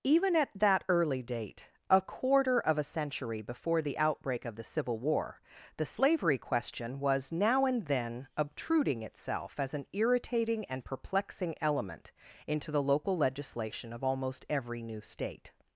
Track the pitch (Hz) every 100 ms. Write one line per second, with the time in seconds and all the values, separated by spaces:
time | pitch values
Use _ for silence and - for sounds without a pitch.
0 | 262 320 381 339 285 185 208 190 - 175
1 | 160 131 123 120 107 - - _ _ 190
2 | - - 254 277 262 254 - 151 147 165
3 | 147 - 120 110 107 127 165 165 147 -
4 | 156 - 135 123 123 107 - - 127 113
5 | 135 131 - - _ - - - 151 -
6 | 294 330 175 135 - 123 - - 120 135
7 | 139 135 135 165 208 262 262 254 147 135
8 | 117 117 135 - 147 - - 320 190 117
9 | 110 - - 101 - - 135 147 135 196
10 | 226 247 - 233 226 220 - 131 - 131
11 | - 190 - - 170 - 156 143 98 82
12 | - _ - - - 151 - 147 139 143
13 | - 180 135 131 143 120 110 - 113 117
14 | 131 135 131 131 - 147 120 120 113 110
15 | - - 113 - - _ _